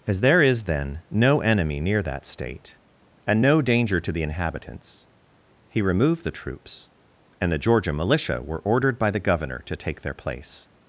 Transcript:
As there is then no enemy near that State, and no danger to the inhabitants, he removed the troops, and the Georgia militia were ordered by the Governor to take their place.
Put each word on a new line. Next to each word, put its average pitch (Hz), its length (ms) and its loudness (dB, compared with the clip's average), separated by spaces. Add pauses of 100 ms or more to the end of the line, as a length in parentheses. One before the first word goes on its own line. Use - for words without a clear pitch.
As 95 140 0
there 151 200 6
is 131 220 4
then 73 480 -2
no 127 300 4
enemy 82 380 2
near 98 220 0
that 67 240 -6
State, - 520 -10 (500)
and 110 160 2
no 147 200 4
danger 117 380 2
to 85 120 -4
the 80 120 -2
inhabitants, 78 840 -8 (600)
he 110 140 -2
removed 110 420 2
the - 80 -2
troops, - 560 -12 (540)
and 87 100 2
the 80 60 2
Georgia 101 340 2
militia 78 500 0
were 76 180 -6
ordered 127 380 0
by 107 140 0
the 101 80 -4
Governor 76 460 -2
to 82 100 -8
take - 260 -8
their 71 120 -6
place. - 560 -10 (180)